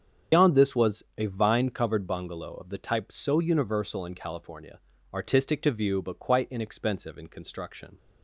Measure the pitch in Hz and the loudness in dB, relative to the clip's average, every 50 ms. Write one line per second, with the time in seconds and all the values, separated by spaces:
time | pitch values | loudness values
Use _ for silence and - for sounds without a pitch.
0 | _ _ _ _ _ _ 156 170 185 185 147 135 139 - - 123 113 110 101 - | _ _ _ _ _ _ 6 8 8 8 8 8 6 6 6 2 2 2 2 -2
1 | - _ _ - 110 104 95 95 104 104 113 120 127 131 - - 123 107 110 104 | -12 _ _ -4 -4 -4 0 2 2 4 4 2 2 0 0 -2 0 0 0 -2
2 | 95 87 95 90 90 87 85 82 82 80 85 85 92 90 98 - - - 120 113 | -2 -2 -4 -4 -4 -8 -8 -8 -8 -10 -10 -12 -10 -10 -10 -10 -4 -2 -2 -2
3 | 101 - - - - - 143 165 170 165 165 156 127 98 110 107 104 - - 98 | -2 -6 -10 -6 -2 0 0 0 2 0 0 0 0 0 -2 -2 -2 -4 -6 -8
4 | 90 90 90 - - 85 82 85 - - 80 78 78 - - - _ _ _ _ | -8 -8 -10 -8 -8 -8 -8 -8 -10 -12 -16 -14 -16 -18 -20 -20 _ _ _ _
5 | _ _ - 95 - - - 135 135 - 156 - - 151 120 104 107 101 98 98 | _ _ -8 -8 -2 2 2 2 2 2 -4 0 0 -2 0 0 0 0 0 0
6 | 87 92 90 _ - - 123 127 131 - 131 117 113 - - - - 110 101 92 | -2 -4 -10 _ 0 2 2 2 2 -2 -6 -8 -6 -6 -8 -4 -2 -2 -4 -2
7 | - 82 76 78 82 - - - 85 - - - 90 - - - - 80 - - | -8 -12 -12 -14 -16 -14 -14 -14 -14 -12 -10 -10 -10 -10 -12 -16 -18 -18 -20 -20
8 | _ _ _ _ | _ _ _ _